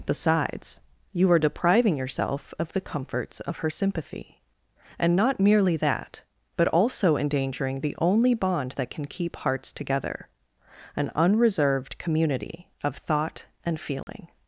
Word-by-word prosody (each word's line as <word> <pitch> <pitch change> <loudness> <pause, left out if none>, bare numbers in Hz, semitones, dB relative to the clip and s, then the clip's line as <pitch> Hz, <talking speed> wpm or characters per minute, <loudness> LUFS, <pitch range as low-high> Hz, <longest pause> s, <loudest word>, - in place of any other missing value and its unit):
Besides, - - +1 0.3
you 185 0 +3
are 170 - +7
depriving 175 +5 +3
yourself 135 +1 -3
of 165 0 -4
the 190 - -1
comforts 145 -6 -4
of - - -6
her 155 - -1
sympathy; 165 -1 -2 0.6
and 170 +1 +3
not 230 +2 +2
merely 200 -3 +5
that, - - -2 0.3
but 170 - +3
also 180 - +4
endangering 135 -2 -2
the 150 0 -3
only 225 +9 +4
bond 180 - -1
that 130 -3 -3
can 150 - -6
keep 170 +3 -6
hearts 135 0 -1
together 135 0 -4 0.7
an 145 -1 -1
unreserved 165 - +3
community 160 +1 -2 0.2
of 145 -1 -2
thought 155 +1 -2 0.2
and 165 -2 -2
feeling. 145 +4 -8
160 Hz, 135 wpm, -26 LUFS, 140-185 Hz, 0.7 s, are